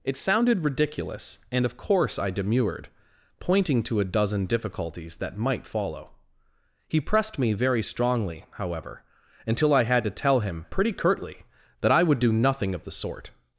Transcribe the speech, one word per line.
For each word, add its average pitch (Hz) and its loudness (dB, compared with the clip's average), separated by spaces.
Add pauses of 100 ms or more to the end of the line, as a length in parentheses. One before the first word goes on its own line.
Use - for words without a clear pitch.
It 143 -2
sounded 214 2
ridiculous, 143 -2
and 123 2
of 123 -2
course 180 2
I 98 -2
demurred, 98 0 (500)
pointing 175 2
to 113 0
a 101 2
dozen 98 0
difficulties 87 -4
that 85 -8
might 117 -4
follow. 82 -6 (720)
He 160 0
pressed - 0
me 117 2
very 120 0
strongly, 113 -2
however, 82 -8 (420)
until 147 2
I 131 4
had 120 2
to 107 0
tell 139 0
him 85 -4
pretty 208 2
curtly 92 -4 (400)
that 110 4
I 156 4
would 151 4
do 120 4
nothing 113 2
of 85 -8
the 82 -8
sort. - -8 (260)